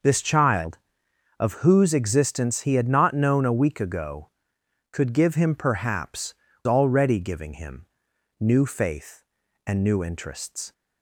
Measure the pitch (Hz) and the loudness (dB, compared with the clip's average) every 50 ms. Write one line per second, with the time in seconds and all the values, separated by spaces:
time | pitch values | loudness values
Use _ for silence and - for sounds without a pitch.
0 | - 139 131 - - - - 156 147 139 110 87 80 82 - _ _ _ _ _ | 2 2 0 2 -2 0 2 4 4 4 2 0 -2 -6 -10 _ _ _ _ _
1 | _ _ _ _ _ _ _ _ - 107 - - - 165 190 196 196 170 156 143 | _ _ _ _ _ _ _ _ -4 -4 -2 2 4 6 6 6 4 4 2 0
2 | 117 104 110 143 139 - - - 123 120 117 - - 143 135 127 120 123 135 139 | 0 2 2 2 2 0 -2 -2 -2 -2 -4 -4 -2 0 0 0 0 2 2 2
3 | 165 175 - 143 143 139 139 139 135 123 117 117 139 151 - - 107 87 95 87 | 2 2 2 0 0 2 2 2 2 0 2 2 2 0 0 -2 -6 -4 -4 -6
4 | 76 73 73 76 76 _ _ _ _ _ _ _ _ _ _ _ _ _ - - | -6 -8 -10 -12 -14 _ _ _ _ _ _ _ _ _ _ _ _ _ -4 -2
5 | 143 123 117 147 165 170 156 160 170 160 151 - - 139 113 90 104 120 104 87 | -2 0 2 2 2 2 2 0 0 0 -2 -2 -2 -2 -2 -2 -2 -4 -4 -6
6 | 73 - - - - - - _ _ _ _ _ _ 117 117 131 143 135 123 135 | -8 -10 -12 -12 -12 -12 -14 _ _ _ _ _ _ 0 2 2 2 4 2 2
7 | 139 131 120 98 90 92 87 78 80 76 73 76 82 71 65 65 82 _ _ _ | 2 2 0 0 -2 -6 -8 -8 -8 -12 -12 -12 -14 -14 -14 -16 -20 _ _ _
8 | _ _ _ _ _ _ _ _ 107 110 120 131 139 127 - - 110 87 76 71 | _ _ _ _ _ _ _ _ 0 2 4 2 2 0 -2 -4 -4 -4 -4 -8
9 | - - - - _ _ _ _ _ _ _ _ _ - 101 98 98 104 104 95 | -12 -18 -20 -20 _ _ _ _ _ _ _ _ _ -4 -2 0 2 2 0 0
10 | 87 85 85 - - 71 67 - - - _ - - - _ _ _ _ _ _ | -2 -4 -8 -10 -12 -14 -12 -12 -14 -14 _ -14 -14 -14 _ _ _ _ _ _